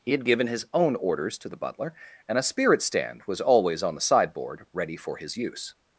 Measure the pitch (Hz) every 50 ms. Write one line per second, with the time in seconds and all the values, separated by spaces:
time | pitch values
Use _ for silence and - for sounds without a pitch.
0 | _ 123 139 139 123 123 120 117 127 117 120 113 - _ - 165 180 156 120 -
1 | - 90 80 73 78 107 - - - 98 82 80 73 64 - - 139 165 160 -
2 | - - - - _ - 110 127 - - - - 269 247 165 - - - - 92
3 | 65 58 60 62 - - 95 87 80 131 127 113 92 87 82 80 98 87 78 71
4 | - - 139 120 92 80 - 78 64 64 76 85 - _ - 87 87 78 82 82
5 | - 80 71 - 80 76 - 117 120 90 - - - - - _ _ _ _